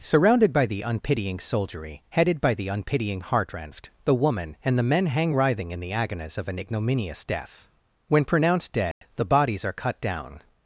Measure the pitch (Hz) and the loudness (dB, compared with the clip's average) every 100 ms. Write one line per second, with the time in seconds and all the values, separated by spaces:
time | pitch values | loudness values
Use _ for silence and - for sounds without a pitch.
0 | - 180 190 247 208 143 120 101 113 113 | 4 6 6 6 4 4 2 0 -2 -2
1 | - 139 98 92 - 110 98 82 78 73 | 0 0 0 -4 -2 -2 -2 -6 -12 -14
2 | _ - 170 160 135 107 95 101 - 139 | _ 2 2 2 0 0 -2 -4 -2 -2
3 | 107 95 87 120 95 87 78 - - _ | -2 -4 0 0 0 -8 -12 -16 -20 _
4 | - 127 147 107 80 - 135 123 120 156 | 0 2 2 0 -6 -4 0 0 2 2
5 | 185 131 165 139 135 107 85 87 87 107 | 2 0 0 2 2 0 -4 -6 -4 -4
6 | 113 92 78 - 92 92 85 110 110 131 | -4 -4 -6 -6 -6 -6 -4 -2 0 -2
7 | 92 71 - 85 65 - - _ _ _ | -2 -6 -4 -6 -6 -18 -20 _ _ _
8 | _ 151 139 165 165 180 - 120 90 - | _ 2 4 2 4 2 0 -2 -2 -4
9 | - - 101 139 139 101 101 - 127 - | -12 -6 2 2 2 -2 -4 -4 -6 -4
10 | 107 85 65 73 _ _ | -4 -4 -8 -16 _ _